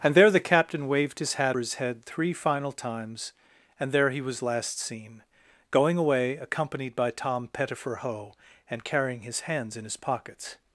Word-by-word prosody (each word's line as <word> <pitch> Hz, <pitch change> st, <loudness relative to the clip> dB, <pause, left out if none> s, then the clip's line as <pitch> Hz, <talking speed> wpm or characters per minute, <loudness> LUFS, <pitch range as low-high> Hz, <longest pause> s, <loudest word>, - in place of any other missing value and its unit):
And 150 Hz, -1 st, +4 dB
there 205 Hz, +4 st, +12 dB
the 185 Hz, -, +7 dB
captain 165 Hz, -4 st, +3 dB
waved 140 Hz, +1 st, +1 dB
his 155 Hz, -, 0 dB
hat 130 Hz, -2 st, +2 dB
his 120 Hz, -2 st, -2 dB
head 125 Hz, -3 st, -5 dB
three 170 Hz, +1 st, -2 dB
final 140 Hz, -3 st, 0 dB
times; 115 Hz, -3 st, -8 dB, 0.5 s
and 135 Hz, -1 st, -3 dB
there 140 Hz, -1 st, +5 dB
he 140 Hz, +2 st, -4 dB
was 130 Hz, -1 st, -5 dB
last 120 Hz, -2 st, -2 dB
seen, 110 Hz, -1 st, -8 dB, 0.5 s
going 155 Hz, +6 st, +5 dB
away 135 Hz, -5 st, +2 dB
accompanied 145 Hz, -6 st, -4 dB
by 120 Hz, -2 st, +1 dB
Tom 125 Hz, -1 st, -3 dB
Pettifer 130 Hz, -1 st, -5 dB
Ho, 105 Hz, -5 st, -7 dB, 0.4 s
and 120 Hz, -1 st, -7 dB
carrying 130 Hz, -6 st, -1 dB
his 120 Hz, 0 st, -4 dB
hands 125 Hz, -9 st, -4 dB
in 110 Hz, -, -10 dB
his 110 Hz, -, -5 dB
pockets. -, -, -6 dB
130 Hz, 180 wpm, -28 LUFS, 120-145 Hz, 0.5 s, there